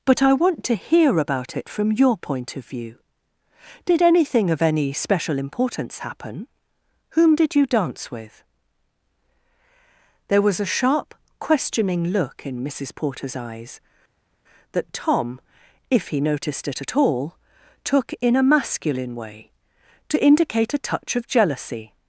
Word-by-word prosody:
"But 265 0 +4
I 270 0 +7
want 345 +4 +2
to 240 - +1
hear 295 - +3
about 135 -4 -3
it - - -7
from 210 0 -1
your 250 +1 +4
point 130 -7 -6
of 130 - -10
view. 115 -1 -10 0.9
Did 350 -1 +3
anything 315 - +4
of 165 -1 -1
any 155 -4 +1
special 155 -2 -1
importance 195 - -4
happen? - - -10 0.6
Whom 325 -1 +5
did 315 -1 +1
you 285 -1 +5
dance 230 -8 -2
with?" 110 -3 -13 1.9
There 200 0 +4
was 200 -3 +2
a 205 -2 -1
sharp 270 +4 0 0.2
questioning 200 - 0
look 180 -8 -3
in 125 -3 -6
Missus 140 0 -7
Porter's 135 -3 -6
eyes, 115 -1 -10 0.9
that - - -4
Tom, 125 +2 -2 0.5
if 245 -3 +2
he 145 -3 -2
noticed 150 -1 -2
it 135 - -6
at 140 - -7
all, 160 - +1 0.5
took 275 -3 0
in 245 0 +3
a 265 - +3
masculine 145 - +1
way 110 -2 -12 0.6
to 305 - 0
indicate 290 -5 +4
a 290 - -2
touch 245 - -3
of 240 - -4
jealousy. 125 - 0
185 Hz, 145 wpm, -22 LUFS, -, 1.9 s, I